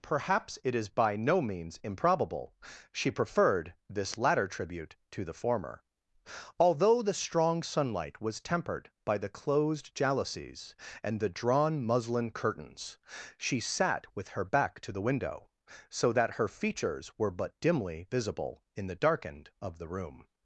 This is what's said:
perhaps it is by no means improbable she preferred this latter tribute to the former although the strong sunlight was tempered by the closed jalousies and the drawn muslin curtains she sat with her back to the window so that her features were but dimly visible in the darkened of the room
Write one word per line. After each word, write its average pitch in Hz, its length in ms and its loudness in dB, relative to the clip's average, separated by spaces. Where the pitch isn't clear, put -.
perhaps 185 600 0
it 127 100 2
is 113 160 -2
by 110 260 4
no 143 280 2
means 87 400 -6
improbable 98 720 0
she - 200 0
preferred 107 640 2
this 98 300 -4
latter 120 300 2
tribute 85 480 -8
to 104 120 -6
the 82 120 -6
former 95 480 -2
although 180 440 6
the 202 100 0
strong 165 480 2
sunlight 107 580 -2
was 110 220 -4
tempered - 480 -4
by 104 140 2
the 98 100 -4
closed 151 640 0
jalousies 92 840 -2
and 107 160 -2
the 104 100 2
drawn 135 560 2
muslin 117 460 0
curtains - 680 -4
she - 220 -2
sat - 560 0
with 98 140 -8
her 98 160 -4
back 139 360 2
to - 100 -10
the 101 140 -4
window 117 460 -2
so - 240 2
that 117 260 2
her 113 100 2
features 92 720 -4
were 107 100 2
but 92 300 -4
dimly 92 500 0
visible 87 540 -2
in 98 120 -6
the 92 80 -6
darkened 87 560 0
of 90 160 -8
the 82 100 -10
room 80 380 -8